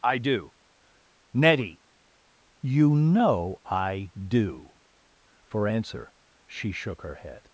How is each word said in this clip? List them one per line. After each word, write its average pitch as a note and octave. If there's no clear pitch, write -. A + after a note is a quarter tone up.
"I B2+
do. A#2+
Nettie! C3
You D3
know D3+
I F#2+
do." F#2+
For G#2
answer G#2
she -
shook -
her C#2+
head. -